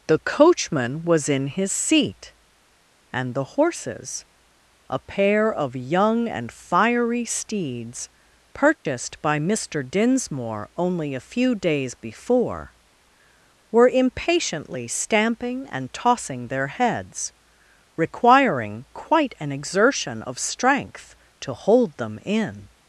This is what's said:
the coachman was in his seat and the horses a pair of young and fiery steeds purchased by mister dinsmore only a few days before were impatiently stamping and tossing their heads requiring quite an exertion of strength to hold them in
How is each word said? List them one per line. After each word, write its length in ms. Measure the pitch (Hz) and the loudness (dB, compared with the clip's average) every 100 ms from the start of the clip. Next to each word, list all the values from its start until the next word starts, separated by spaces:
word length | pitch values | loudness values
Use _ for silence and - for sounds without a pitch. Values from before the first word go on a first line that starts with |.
| - | 2
the 120 | 156 | 0
coachman 840 | - - 320 339 - 151 120 151 | 0 6 6 6 -2 -2 -2 -4
was 240 | 170 165 143 | 0 2 2
in 180 | 139 139 | -2 -2
his 240 | 185 196 | -4 -4
seat 640 | - - 311 190 - - _ _ _ _ _ _ _ _ | -2 2 2 2 -6 -20 _ _ _ _ _ _ _ _
and 220 | 123 127 | -6 -4
the 200 | 123 135 | -6 -4
horses 720 | - 330 - 135 - - - - _ _ _ _ _ _ | 0 0 0 -10 -10 -12 -14 -14 _ _ _ _ _ _
a 100 | 131 | -8
pair 540 | - - 196 208 220 | -6 0 2 4 2
of 220 | - 139 | 0 -6
young 520 | 131 127 175 214 226 233 | -6 -2 2 4 2 -2
and 240 | - 117 | -6 -8
fiery 720 | - - 175 220 240 240 240 | -12 0 2 4 2 -2 -2
steeds 840 | 233 - - 214 151 120 117 123 - _ _ _ _ | -4 -6 -6 -6 -4 -6 -10 -12 -16 _ _ _ _
purchased 680 | - 285 311 165 123 - - | 2 2 2 -2 -4 -6 -4
by 180 | 156 151 | 0 0
mister 440 | 160 220 - 156 | 0 -2 -2 -8
dinsmore 840 | 131 190 233 262 - 139 117 107 - | -2 0 2 2 -2 -6 -4 -6 -6
only 380 | - 180 180 147 | -2 -2 0 -4
a 80 | 131 | -6
few 340 | - 240 254 | -6 0 0
days 400 | 220 175 147 131 | 2 0 0 -2
before 800 | - 117 - - 247 175 85 71 _ _ _ _ _ _ _ _ _ _ | -8 -14 -12 0 2 2 -4 -10 _ _ _ _ _ _ _ _ _ _
were 180 | 226 247 | 4 6
impatiently 1000 | 254 254 - - 339 - 160 - 131 117 | 6 2 0 0 0 0 -6 -8 -10 -6
stamping 840 | - - 214 220 233 247 254 269 | -6 0 2 2 -2 -6 -8 -8
and 240 | 131 131 | -8 -8
tossing 540 | - 240 240 - 127 120 | 0 2 2 -2 -10 -6
their 200 | 131 135 | -4 -4
heads 640 | - 247 127 92 - - _ _ _ _ _ _ | 0 0 0 -8 -10 -10 _ _ _ _ _ _
requiring 920 | - 160 - 240 262 262 139 107 107 - | -4 -4 2 6 6 6 0 -4 -10 -14
quite 420 | - - 320 285 - | -18 0 2 2 -4
an 120 | 147 | -6
exertion 720 | 139 143 185 233 - - 113 | -6 -4 2 2 2 -6 -8
of 180 | - 127 | -10 -8
strength 760 | - - 247 277 98 - - - _ _ | -8 0 2 2 -2 -14 -20 -20 _ _
to 120 | - | -10
hold 440 | 113 - 247 214 - | -4 4 4 4 -2
them 220 | 110 107 | -8 -6
in 460 | - 214 190 101 101 _ | -2 -2 -2 -8 -18 _